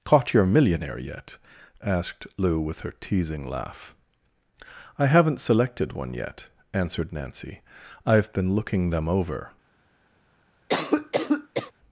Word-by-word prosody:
"Caught 145 -4 +5
your 110 -5 +7
millionaire 95 - +3
yet?" 65 +3 -11 0.4
asked 90 -3 -3
Lou 90 -4 +1
with 80 0 -5
her - - -7
teasing 80 -7 -3
laugh. 65 +2 -9 1.0
"I 140 - +3
haven't 155 0 +6
selected 120 +1 +3
one 65 -3 -7
yet," - - -8 0.2
answered 85 -4 -2
Nancy. 70 -4 -8 0.4
"I've 110 -1 +4
been 95 0 0
looking 100 -4 0
them 80 -1 -1
over." 90 +1 -2
95 Hz, 110 wpm, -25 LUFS, 80-110 Hz, 1.0 s, your